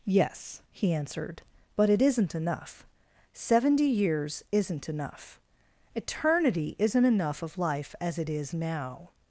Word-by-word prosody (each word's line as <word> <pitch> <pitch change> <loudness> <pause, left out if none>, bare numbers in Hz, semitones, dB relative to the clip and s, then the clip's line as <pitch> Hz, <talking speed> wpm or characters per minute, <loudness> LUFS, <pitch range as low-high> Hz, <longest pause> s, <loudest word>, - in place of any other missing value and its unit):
"Yes," 195 -2 0
he 195 -6 0
answered, 155 +2 -6 0.3
"but 210 0 +4
it 205 +3 +5
isn't 245 - +3
enough. 165 +1 -5 0.5
Seventy 285 +5 +4
years 165 - 0
isn't 185 -8 -1
enough. 150 -2 -8 0.6
Eternity 305 - +1
isn't 225 +4 +4
enough 175 - +1
of 165 +2 -8
life 150 -5 -2
as 175 -1 -3
it 160 -2 -3
is 150 -1 -4
now." 165 0 -5
170 Hz, 130 wpm, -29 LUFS, 155-215 Hz, 0.6 s, it